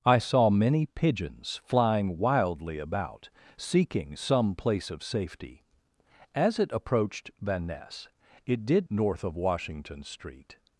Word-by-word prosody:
I 125 0 +9
saw 120 0 +5
many 125 +10 +4
pigeons 145 - -2
flying 110 -7 +2
wildly 85 - 0
about, 75 +1 -6 0.3
seeking 105 - 0
some 115 - +1
place 100 +1 -2
of - - -10
safety. - - -7 0.7
As 215 +3 +2
it 205 -3 +1
approached 110 -6 -1
Van 95 -4 -3
Ness 85 - -11 0.4
it 120 -3 -1
did 175 - +3
north 105 -2 -1
of 90 -5 -4
Washington 80 -5 -4
Street. 65 +1 -15
105 Hz, 130 wpm, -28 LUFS, 85-125 Hz, 0.7 s, I